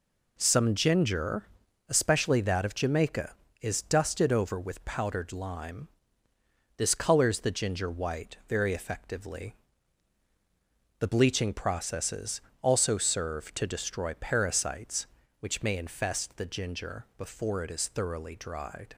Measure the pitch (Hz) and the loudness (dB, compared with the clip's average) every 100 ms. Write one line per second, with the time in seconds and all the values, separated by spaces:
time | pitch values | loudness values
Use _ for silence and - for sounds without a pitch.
0 | _ _ _ _ - 123 117 101 156 175 | _ _ _ _ 4 4 4 4 4 4
1 | 127 87 80 214 - - _ _ - - | 4 0 0 -4 -6 -20 _ _ -2 0
2 | - 151 - 127 101 92 101 - 135 151 | 4 2 4 2 4 2 0 0 2 2
3 | 156 - 80 - _ _ 113 98 - 151 | 2 0 -6 -12 _ _ -4 -4 2 2
4 | 156 - 135 120 95 92 92 - - - | 2 2 4 4 2 -4 -6 -8 -6 -2
5 | 104 98 87 92 95 87 80 92 151 _ | -2 -2 -6 -6 -6 -6 -8 -10 -14 _
6 | _ _ _ _ _ _ _ - 110 - | _ _ _ _ _ _ _ -2 0 0
7 | - 160 127 107 120 - 101 90 92 85 | 4 6 6 2 -2 -2 -4 -2 -4 -2
8 | 90 82 85 - - 110 101 87 - 98 | -4 -4 -8 -18 -2 0 2 0 -4 -8
9 | - 110 95 85 107 - _ _ _ _ | -6 -10 -8 -10 -10 -14 _ _ _ _
10 | _ _ _ _ _ _ _ _ _ _ | _ _ _ _ _ _ _ _ _ _
11 | 110 117 131 - 107 95 104 85 - 85 | 2 6 6 6 -2 0 0 0 -2 -4
12 | - 101 101 - - _ 131 127 - 104 | -4 -4 -8 -8 -12 _ 2 4 4 2
13 | - 101 82 78 - - 95 - - - | 2 0 -2 -4 -8 -6 -4 -4 -6 -4
14 | 85 78 - 120 95 - - - - - | -4 -6 -2 0 2 0 -2 -6 -6 -6
15 | - - _ _ 107 - 113 92 85 - | -6 -18 _ _ -6 -2 0 -2 -4 -4
16 | 98 90 - - 92 - 90 87 85 104 | -2 -2 -6 -6 -6 -4 -6 -6 -8 -10
17 | - _ 98 - 110 98 82 82 - - | -14 _ -12 -4 -2 -2 -4 -4 -4 -2
18 | 90 82 80 - - 80 67 - - | -4 -4 -8 -10 -8 -8 -8 -10 -14